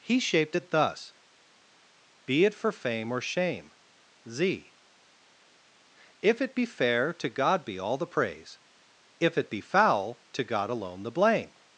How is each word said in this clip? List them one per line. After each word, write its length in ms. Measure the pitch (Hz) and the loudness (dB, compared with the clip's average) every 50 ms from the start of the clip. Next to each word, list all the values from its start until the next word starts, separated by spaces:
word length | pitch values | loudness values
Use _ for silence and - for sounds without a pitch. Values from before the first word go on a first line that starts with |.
| - | 0
He 140 | - 233 | 2 0
shaped 400 | 254 - - - 165 156 151 - | 2 2 2 2 2 2 2 -2
it 140 | 180 - - | -4 -2 0
thus, 440 | - 156 143 104 - - - - - - _ _ _ _ _ _ _ _ _ _ _ _ _ _ _ _ _ _ _ _ _ | 2 2 2 2 0 -6 -16 -18 -20 -20 _ _ _ _ _ _ _ _ _ _ _ _ _ _ _ _ _ _ _ _ _
be 200 | - 131 151 185 | 0 2 4 4
it 100 | 214 208 | 2 2
for 160 | - - 220 | 0 -4 -4
fame 400 | 190 - - 127 113 113 110 113 | -4 -2 -4 -4 -4 -2 -4 -4
or 100 | 123 123 | -4 -4
shame; 540 | - - - 180 180 175 139 90 - - _ _ _ _ _ _ _ _ _ _ _ 117 | -4 -4 -4 -2 -2 -2 -4 -6 -12 -18 _ _ _ _ _ _ _ _ _ _ _ -12
Z. 440 | 117 127 175 196 143 85 - - _ _ _ _ _ _ _ _ _ _ _ _ _ _ _ _ _ _ _ _ _ _ _ _ _ - - - _ _ | -4 -2 -2 -2 -2 -4 -10 -20 _ _ _ _ _ _ _ _ _ _ _ _ _ _ _ _ _ _ _ _ _ _ _ _ _ -20 -20 -20 _ _
If 200 | - 196 226 - | 2 2 2 2
it 140 | 277 233 - | -2 -4 -2
be 100 | 247 247 | -2 -2
fair, 480 | 240 - - 139 123 120 117 127 160 175 | -2 0 0 2 2 4 2 0 -2 -4
to 140 | - - 131 | -4 -6 -6
God 360 | 110 - 135 156 185 185 135 | -2 0 2 2 2 0 -2
be 140 | - 98 92 | -6 -8 -6
all 180 | 92 104 123 | -2 -4 -2
the 160 | 139 170 160 - | -2 -4 -2 0
praise, 460 | - 127 95 78 76 80 - - - _ _ _ _ _ _ _ _ _ _ _ _ | 0 0 0 -4 -10 -16 -20 -20 -20 _ _ _ _ _ _ _ _ _ _ _ _
If 180 | 165 165 165 | 0 0 0
it 140 | 151 123 - | 0 -4 -2
be 80 | 117 101 | -6 -8
foul, 640 | - - - 190 220 202 139 104 95 110 120 - _ _ | -6 2 4 4 6 6 4 2 -2 -6 -10 -12 _ _
to 140 | - - 123 | -6 -6 -4
God 260 | 107 117 104 101 104 | -2 -2 -2 -2 -2
alone 320 | 123 117 98 90 90 95 101 | -4 -6 -6 -8 -10 -10 -10
the 80 | 117 | -6
blame. 480 | 113 165 196 226 220 160 98 - _ _ _ _ _ | 0 4 4 4 4 2 -2 -8 _ _ _ _ _